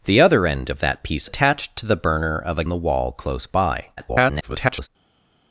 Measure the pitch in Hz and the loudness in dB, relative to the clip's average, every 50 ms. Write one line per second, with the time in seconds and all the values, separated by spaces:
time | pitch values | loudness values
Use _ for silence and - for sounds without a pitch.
0 | _ - 98 117 165 190 165 113 90 82 71 67 64 - 69 71 76 71 67 - | _ 4 6 6 6 6 6 4 4 2 0 0 -4 -6 -4 -2 -2 -2 -2 -4
1 | - - 80 71 - - - - 139 139 147 - - - _ - - 107 107 82 | -4 -6 -2 -2 -2 -4 0 0 2 2 2 0 -6 -6 _ -8 0 0 0 2
2 | - 82 80 78 80 80 78 - - 87 82 78 82 80 87 87 85 80 69 65 | 2 0 0 2 0 0 -2 -2 -4 -4 -2 -2 -2 -2 -2 -2 0 0 0 0
3 | 62 62 - - - - 67 64 - - - 185 95 80 62 - - - _ - | -2 -4 -6 -6 -6 -4 -4 -4 -6 -2 0 2 2 2 0 -4 -8 -12 _ -18
4 | - - - 127 127 135 - - - - - - - 127 - - - - _ _ | -10 -4 0 2 2 2 0 -4 -6 -6 -6 -2 -2 -2 -2 -2 -10 -10 _ _
5 | _ _ _ _ _ _ _ _ _ _ | _ _ _ _ _ _ _ _ _ _